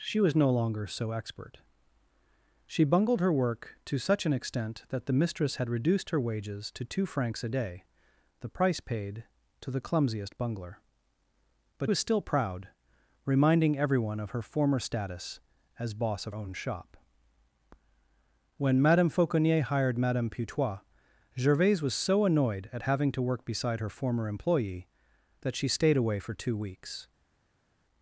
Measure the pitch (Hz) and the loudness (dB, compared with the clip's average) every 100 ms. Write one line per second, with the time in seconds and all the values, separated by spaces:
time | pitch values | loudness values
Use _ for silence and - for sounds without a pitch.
0 | - 214 185 151 139 123 113 107 104 - | -2 2 4 6 4 4 0 -2 -6 -6
1 | 113 113 - - - - _ _ _ _ | -6 -6 -8 -14 -18 -20 _ _ _ _
2 | _ _ _ _ _ _ _ - 151 175 | _ _ _ _ _ _ _ 0 4 4
3 | 214 233 185 147 123 113 - - - 135 | 4 2 2 2 0 -2 -12 -18 -6 -4
4 | - 202 160 131 - 123 110 113 - 127 | 0 0 2 -2 -2 -6 -6 -8 -8 -6
5 | - 131 165 - 147 - 117 117 131 196 | 0 2 2 0 -4 -2 -4 0 0 0
6 | - 156 117 107 104 101 104 - 120 - | 0 -2 -2 -4 -6 -10 -12 -10 -6 -4
7 | 196 - 120 110 120 131 104 87 _ _ | -2 -2 -2 -4 -4 -4 -4 -8 _ _
8 | _ _ _ _ 117 - 185 170 - 117 | _ _ _ _ -14 0 0 0 -6 -6
9 | 101 107 - _ _ _ - 127 - 165 | -6 -10 -14 _ _ _ -6 -6 -2 0
10 | 135 110 101 - 120 104 90 - _ _ | 0 -2 -8 -6 -6 -4 -10 -14 _ _
11 | _ _ _ _ _ _ _ _ - 202 | _ _ _ _ _ _ _ _ 0 0
12 | - 220 - 143 107 92 98 _ _ _ | 2 0 2 0 0 -4 -10 _ _ _
13 | _ _ - 135 151 165 160 139 143 131 | _ _ 2 6 6 6 4 2 2 2
14 | 110 107 104 120 - 151 143 135 - 113 | 0 -4 -4 -6 -4 0 2 2 0 -4
15 | 98 87 - - _ _ _ - 120 107 | -4 -8 -10 -14 _ _ _ -8 -6 -2
16 | 113 101 113 113 101 92 - 90 - - | -2 -2 -6 -8 -8 -6 -6 -6 -10 -20
17 | _ _ _ _ _ _ _ - _ _ | _ _ _ _ _ _ _ -20 _ _
18 | _ _ _ _ _ _ 139 131 147 170 | _ _ _ _ _ _ 2 4 6 6
19 | 175 - 170 160 160 160 127 143 131 120 | 4 2 2 4 4 2 2 0 0 0
20 | 127 123 117 - 117 - 127 98 _ _ | 0 0 -2 -4 -6 -2 -2 -4 _ _
21 | _ _ _ 127 131 147 190 196 143 - | _ _ _ 0 2 4 4 2 0 -2
22 | - 202 208 151 127 98 98 120 135 139 | 0 2 4 4 2 -2 -6 -6 -2 0
23 | 143 123 123 123 - 110 123 113 107 - | 0 0 -2 -2 -4 -4 -2 -2 -4 -4
24 | 131 120 110 104 - 160 104 92 - _ | -2 0 -2 -2 0 0 0 -6 -12 _
25 | _ _ _ _ 135 - 131 - 160 139 | _ _ _ _ -6 -2 -2 2 4 4
26 | 113 104 - 107 - 110 104 92 - - | 2 -2 -6 -6 -4 -4 -6 -10 -14 -16
27 | - _ _ _ _ _ _ _ _ _ | -16 _ _ _ _ _ _ _ _ _